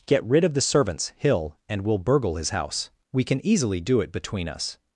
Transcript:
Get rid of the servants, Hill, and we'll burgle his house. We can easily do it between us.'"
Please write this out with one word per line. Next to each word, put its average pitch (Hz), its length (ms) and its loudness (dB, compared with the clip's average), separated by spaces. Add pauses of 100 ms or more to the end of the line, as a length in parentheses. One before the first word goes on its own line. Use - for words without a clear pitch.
Get 135 180 2
rid 139 200 4
of 170 100 0
the 139 80 0
servants, 107 540 0
Hill, 87 420 0 (120)
and 101 140 -4
we'll 107 140 0
burgle 104 380 0
his 80 140 -4
house. - 400 -6 (240)
We 131 100 0
can 135 220 -2
easily 135 340 2
do 110 220 2
it 82 100 -4
between - 360 -6
us.'" - 300 -8 (180)